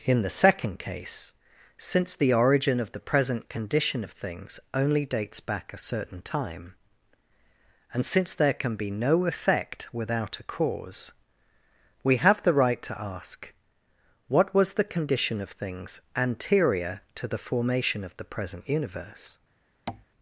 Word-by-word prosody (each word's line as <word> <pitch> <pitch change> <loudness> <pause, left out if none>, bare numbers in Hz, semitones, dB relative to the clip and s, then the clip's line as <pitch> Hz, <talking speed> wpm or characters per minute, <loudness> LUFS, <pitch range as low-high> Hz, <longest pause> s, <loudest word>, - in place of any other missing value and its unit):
In 125 -3 +3
the 95 - 0
second - - +5
case, - - -7 0.5
since 180 0 +1
the 130 -3 +4
origin 130 +2 +4
of 115 -4 -4
the - - -9
present 130 -5 0
condition 120 +2 0
of 95 -4 -9
things 95 +1 -9
only 145 +2 +2
dates 110 -6 -4
back - - -6
a - - -5
certain 90 - -5
time, 85 0 -6 1.2
and 125 +1 0
since 185 -1 +5
there 145 -3 +4
can 120 -4 -3
be 100 -1 -4
no 145 - +2
effect 170 - 0
without 115 -2 -3
a - - -17
cause, - - -4 0.9
we 130 -1 +5
have 205 +8 +6
the 175 - +5
right 125 -4 +3
to 105 - -6
ask 95 -3 -8 0.7
what 185 +9 +4
was 195 0 +4
the 210 - +3
condition 140 - -1
of 100 - -7
things 90 -2 -9
anterior 120 - +2
to - - -4
the - - -4
formation 125 -4 -1
of 90 - -13
the - - -10
present 85 - -8
universe. 135 - -5
125 Hz, 145 wpm, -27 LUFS, 100-145 Hz, 1.2 s, have